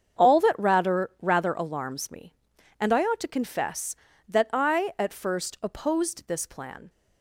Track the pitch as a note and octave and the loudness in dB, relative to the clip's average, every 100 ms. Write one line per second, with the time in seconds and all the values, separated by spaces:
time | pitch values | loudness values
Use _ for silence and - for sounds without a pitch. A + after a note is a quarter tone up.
0 | _ - F3+ D4+ G#4+ - G3+ F#3+ F3+ F3+ | _ 4 6 8 4 2 2 2 2 0
1 | F#3 _ F3+ F3 F3 - E3 D3+ C3 C3+ | -2 _ 0 2 0 -4 -4 -4 -6 -8
2 | - - F3+ _ _ _ _ _ G#3+ A3+ | -10 -14 -20 _ _ _ _ _ 2 2
3 | G4+ A4+ - C#4 A#3 - G#2 - - - | 2 -2 -4 -4 -4 -4 -4 -6 -10 -12
4 | _ _ - G#3+ A3 B3+ C#4+ D#4+ G4 - | _ _ -2 0 0 0 2 2 -2 -4
5 | G3+ - F#3+ F#3 - - G#3 - C#4+ D#4+ | -4 -4 -4 -4 -6 -8 -10 -4 -2 0
6 | E4 - - E3+ - - C3 - - _ | -2 -6 -8 -6 -6 -10 -14 -14 -20 _
7 | _ _ | _ _